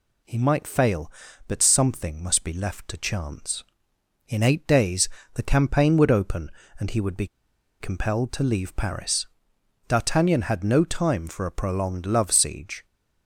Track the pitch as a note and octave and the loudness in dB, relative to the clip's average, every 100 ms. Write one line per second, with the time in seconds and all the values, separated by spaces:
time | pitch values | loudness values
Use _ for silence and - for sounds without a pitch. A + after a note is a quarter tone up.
0 | _ _ _ A#2 B2+ D3+ - - B2 E2+ | _ _ _ -2 0 0 -2 2 2 2
1 | D2 - - - - G2+ - - C3 - | -6 -16 -20 -20 -10 0 2 4 2 0
2 | E2+ D#2 F2 - F2+ E2+ G2 - - F#2 | -8 -8 -4 -2 -2 -4 -6 -6 -14 -8
3 | - G2+ D2+ - - - - _ _ _ | -6 -4 -6 -10 -10 -10 -12 _ _ _
4 | _ _ _ A2 A#2 D3+ - C#3+ G2 F#2 | _ _ _ 0 2 2 4 4 4 -2
5 | - - - - - C#3 C#3 - D3 D#3+ | -4 -4 -10 -8 2 4 4 4 4 6
6 | D3+ A2 F#2+ G2 D2+ - - - G2+ A2 | 6 4 2 -6 -6 -16 -20 -8 -4 -2
7 | G2 F2 G2+ _ _ _ _ _ - F#2 | -4 -4 -8 _ _ _ _ _ -8 -4
8 | A2 G#2+ B2 - C3+ G#2 F#2 - G2 - | -2 -2 -4 -2 -2 0 -2 -4 -4 -6
9 | - - - _ _ _ _ _ _ A#2 | -4 -4 -6 _ _ _ _ _ _ 0
10 | - D#3+ F3 D#3 G2 G2+ G2+ C3+ F3 - | 2 2 4 2 0 -2 2 2 2 0
11 | E3+ G#2+ E2 - F2+ - G2 F#2 F#2+ F#2 | 0 0 -4 -6 -6 -4 -4 -2 -2 -4
12 | F#2 A#2 G#2 - D2+ - - - _ _ | 0 0 2 2 0 -4 -14 -16 _ _
13 | _ _ | _ _